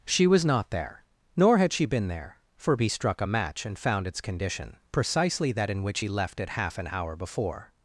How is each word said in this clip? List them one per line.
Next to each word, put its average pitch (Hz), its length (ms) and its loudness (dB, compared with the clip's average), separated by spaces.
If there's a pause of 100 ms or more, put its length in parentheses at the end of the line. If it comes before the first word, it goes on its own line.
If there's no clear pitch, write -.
She - 220 4
was 180 180 6
not 131 260 2
there, 80 320 -4 (320)
nor 214 220 8
had 185 160 4
she 160 120 2
been 110 220 0
there, 82 300 -8 (200)
for 151 200 2
he 113 120 2
struck - 320 -2
a 101 60 0
match 101 420 -4
and 101 120 -8
found 98 280 -2
its - 140 -8
condition 92 560 -6 (160)
precisely 160 600 0
that 104 180 -2
in 98 120 -2
which 101 180 -2
he 107 100 -4
left 98 320 -4
it 95 100 -6
half 95 280 -4
an 90 100 -8
hour 82 280 -6
before. 90 560 -6 (120)